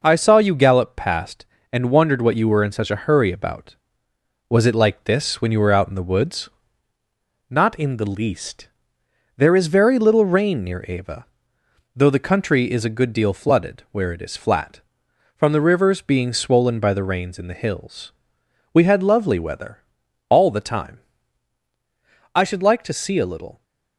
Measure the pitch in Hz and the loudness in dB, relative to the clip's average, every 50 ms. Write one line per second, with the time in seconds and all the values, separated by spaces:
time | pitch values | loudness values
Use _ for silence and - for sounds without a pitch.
0 | - 160 160 160 - - 214 220 214 196 175 135 139 131 127 127 120 - _ - | 4 2 2 4 4 6 6 6 4 2 2 4 4 6 6 4 2 -2 _ -8
1 | - 98 85 82 95 - - _ - _ _ _ _ _ - 123 123 123 131 151 | -6 -4 -4 -4 -6 -10 -16 _ -20 _ _ _ _ _ -6 -4 -2 2 2 2
2 | 160 156 139 120 117 117 110 113 110 110 107 104 104 104 101 - 110 - 104 104 | 4 2 0 0 0 0 0 0 0 2 2 2 0 -2 -4 -6 -4 -4 -6 -6
3 | - - 151 143 120 95 87 104 - - - - _ - _ _ _ _ _ _ | -2 0 0 2 2 0 -2 -4 -8 -8 -8 -12 _ -20 _ _ _ _ _ _
4 | _ _ _ _ _ _ _ _ _ _ 117 117 110 123 107 113 110 104 - _ | _ _ _ _ _ _ _ _ _ _ 0 2 2 2 2 4 2 2 0 _
5 | _ - 107 117 - - - - - 113 110 107 104 104 101 98 95 - 98 95 | _ -2 -2 -2 -2 -6 -8 -4 -4 -2 0 0 2 2 2 2 0 -2 -4 -10
6 | 90 90 92 98 127 175 - - - - _ _ _ _ _ _ _ _ _ _ | -4 -2 -2 -2 -2 -2 -6 -12 -14 -16 _ _ _ _ _ _ _ _ _ _
7 | _ _ _ _ _ _ _ _ _ _ 123 147 185 226 - - 156 139 131 110 | _ _ _ _ _ _ _ _ _ _ 0 0 0 0 0 -4 -4 -4 -2 -4
8 | 107 101 98 98 113 110 90 - - - - - - _ _ _ _ _ _ _ | -4 -4 -4 -4 -4 -6 -6 -8 -12 -16 -16 -18 -20 _ _ _ _ _ _ _
9 | _ _ _ _ _ _ _ - 135 160 180 190 180 156 160 196 202 240 269 247 | _ _ _ _ _ _ _ 2 2 4 4 2 0 2 2 2 4 4 2 4
10 | 220 214 220 226 214 185 175 190 208 208 175 120 92 90 90 90 - - 90 90 | 2 4 4 4 2 2 2 0 0 -2 -4 -4 -6 -6 -8 -10 -8 -10 -10 -10
11 | 92 - 76 - - _ _ _ _ _ _ _ _ _ _ _ _ _ _ 123 | -10 -12 -14 -14 -16 _ _ _ _ _ _ _ _ _ _ _ _ _ _ 2
12 | 139 143 135 135 - - 190 196 - - 151 131 123 - 123 120 107 117 110 113 | 2 2 2 2 0 0 -2 -2 0 0 0 0 0 0 -2 -4 -4 -4 -2 -2
13 | 127 120 107 113 107 101 95 - - 147 139 113 85 69 - - _ _ - 104 | -2 -2 0 0 0 0 -2 -2 0 0 0 0 0 -6 -16 -18 _ _ -6 -6
14 | 92 90 85 82 87 85 - - - 110 101 78 73 - - _ _ _ _ _ | -4 -4 -6 -10 -12 -14 -14 -8 -2 -2 -2 -2 -4 -10 -18 _ _ _ _ _
15 | _ _ _ _ _ _ _ _ 156 147 151 151 147 170 180 175 196 190 196 - | _ _ _ _ _ _ _ _ 0 0 0 2 2 2 2 2 2 0 0 -2
16 | _ - 143 131 123 123 117 - - - 127 123 123 123 117 113 104 104 98 98 | _ 0 0 0 0 -2 -4 -6 -2 2 2 2 2 0 -2 0 -2 -2 -2 -2
17 | 95 95 92 90 90 90 90 - 90 87 90 - - 110 95 - - - - - | -4 -4 -4 -6 -6 -10 -12 -14 -14 -14 -12 -8 -6 -6 -6 -8 -12 -20 -20 -20
18 | - - _ _ _ _ _ _ _ _ _ _ _ _ _ 165 170 185 202 190 | -20 -20 _ _ _ _ _ _ _ _ _ _ _ _ _ 2 4 4 2 2
19 | 185 196 214 240 214 175 104 87 82 78 71 - - 110 113 _ _ _ _ _ | 2 0 0 0 0 -2 -4 -2 -4 -8 -10 -10 -12 -18 -18 _ _ _ _ _
20 | _ _ _ _ _ _ 120 151 190 175 101 208 - - 120 104 - - - _ | _ _ _ _ _ _ 4 4 4 4 0 -4 -6 -6 -8 -8 -8 -10 -18 _
21 | _ _ _ _ _ _ _ _ _ _ _ _ _ _ _ _ _ _ _ _ | _ _ _ _ _ _ _ _ _ _ _ _ _ _ _ _ _ _ _ _
22 | _ _ _ _ _ _ _ 175 190 - 214 180 185 202 233 240 _ - - - | _ _ _ _ _ _ _ 0 0 0 -2 0 2 2 2 2 _ -10 -10 -8
23 | - - 196 165 107 90 85 80 - - - _ _ _ _ _ _ _ _ | -6 -4 -2 -2 -2 -4 -6 -12 -14 -16 -18 _ _ _ _ _ _ _ _